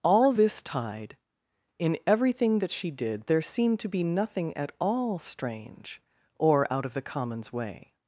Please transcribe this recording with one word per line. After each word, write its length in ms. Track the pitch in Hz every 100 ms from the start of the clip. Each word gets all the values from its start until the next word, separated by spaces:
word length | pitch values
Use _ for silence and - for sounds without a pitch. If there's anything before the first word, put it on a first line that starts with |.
All 300 | 160 208 269
this 300 | 226 214 -
tide, 560 | - 139 117 107 107 - _ _ _ _ _ _
in 200 | 165 160 -
everything 520 | 220 254 247 226 214
that 120 | 190
she 200 | - 175
did, 360 | 135 113 107 -
there 140 | 160
seemed 380 | 156 - 233 226
to 80 | 202
be 140 | 185
nothing 520 | 170 175 220 190 165
at 160 | - 143 _
all 400 | 190 247 247 180
strange, 840 | - - 127 110 113 - - - _ _ _ _
or 340 | 156 147 139
out 140 | 135
of 80 | 131
the 80 | 135
commons 500 | - 147 123 113 113
way. 420 | 120 110 82 - _